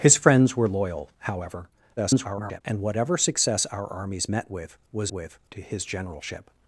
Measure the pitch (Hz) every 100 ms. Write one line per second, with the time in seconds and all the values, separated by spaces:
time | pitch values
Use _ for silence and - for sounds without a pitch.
0 | 147 - 156 131 131 - 113 98 95 80
1 | 71 _ - 95 85 87 85 _ _ -
2 | 104 - - 101 104 - - 107 104 107
3 | 123 175 - - - 104 - 101 101 101
4 | 98 92 - 107 - 95 80 - _ 107
5 | 104 95 82 - _ - - 104 - 95
6 | 92 76 - 87 - _